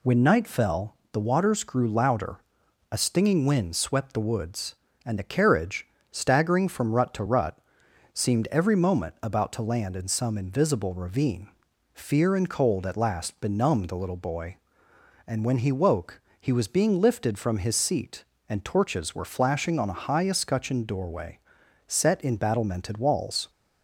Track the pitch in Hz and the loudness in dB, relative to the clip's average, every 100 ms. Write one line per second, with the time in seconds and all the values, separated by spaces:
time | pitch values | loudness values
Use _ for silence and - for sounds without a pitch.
0 | 127 120 127 233 220 - 104 85 107 _ | 4 6 6 4 2 -2 0 0 -6 _
1 | _ 113 107 139 196 208 - 127 120 107 | _ -4 0 2 2 -2 -2 0 2 2
2 | 131 113 85 - _ _ _ _ _ 107 | 2 0 -4 -12 _ _ _ _ _ -4
3 | - 175 208 185 135 143 87 85 - 135 | 0 2 4 4 2 2 0 -4 -2 -2
4 | 135 113 110 113 82 - - - _ _ | -2 -4 -2 -2 -4 -8 -12 -12 _ _
5 | 139 104 - - 208 101 87 - - _ | -6 -6 -4 2 4 4 0 -8 -12 _
6 | _ - - 131 165 180 190 - 113 113 | _ -4 2 4 4 2 0 -2 0 2
7 | 127 - 98 123 80 - _ _ _ _ | 0 -2 0 2 0 -6 _ _ _ _
8 | _ - - 117 110 151 190 202 175 160 | _ -4 0 2 2 0 2 4 4 2
9 | 80 - 113 107 101 - 110 120 98 92 | -2 -8 -4 -2 -2 -4 -2 -2 -2 -6
10 | 92 - 120 104 92 123 156 127 95 90 | -4 -4 -2 -4 -4 0 0 0 -2 -6
11 | 90 110 147 92 98 _ _ _ _ - | -6 -2 -2 -4 -12 _ _ _ _ -20
12 | - 143 175 196 180 - 127 95 92 90 | 0 2 2 2 -2 2 2 2 -2 -2
13 | 113 95 - _ 107 101 135 131 87 90 | -2 -2 -8 _ -4 2 2 2 0 -4
14 | 92 90 90 82 85 - _ _ _ _ | -6 -6 -6 -6 -8 -12 _ _ _ _
15 | - _ - 113 110 131 135 135 190 107 | -20 _ -8 -2 0 2 0 2 2 2
16 | - - _ _ - 123 104 185 220 185 | -2 -20 _ _ 0 0 2 2 2 4
17 | 220 240 120 101 120 107 101 107 - 160 | 4 2 -4 -2 -2 0 0 -2 0 -2
18 | - - _ _ _ 107 - 185 101 95 | -4 -14 _ _ _ -6 0 0 0 -2
19 | - - 87 - 127 143 - 160 104 98 | -6 -8 -8 0 2 2 0 -2 -2 -4
20 | - 147 190 180 - 131 - 131 110 98 | -2 0 0 -2 -2 -2 0 -4 -2 -4
21 | 90 82 82 - _ _ _ _ _ - | -6 -8 -10 -14 _ _ _ _ _ 0
22 | 151 180 143 110 107 117 110 90 - 107 | 2 2 -2 0 0 2 0 -4 -6 -2
23 | 135 123 - - - _ _ _ | 0 0 -2 -6 -8 _ _ _